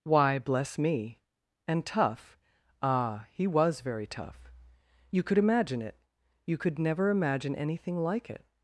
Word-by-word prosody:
why, 145 -3 +5
bless 130 +1 -2
me! 150 -8 -1 0.5
and 165 -1 0
tough? - - 0 0.4
Ah, 120 -5 0
he 185 - -1
was 160 -5 +3
very 115 -5 -5
tough! 60 -8 -12 0.6
You 185 -2 +2
could 200 +3 +1
imagine 210 - +4
it 105 -2 -10 0.5
you 165 - 0
could 165 0 -2
never 165 +5 +2
imagine 140 -7 0
anything 165 +4 -4
like 210 +9 -2
it." - - -13
155 Hz, 145 wpm, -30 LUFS, 130-170 Hz, 0.6 s, why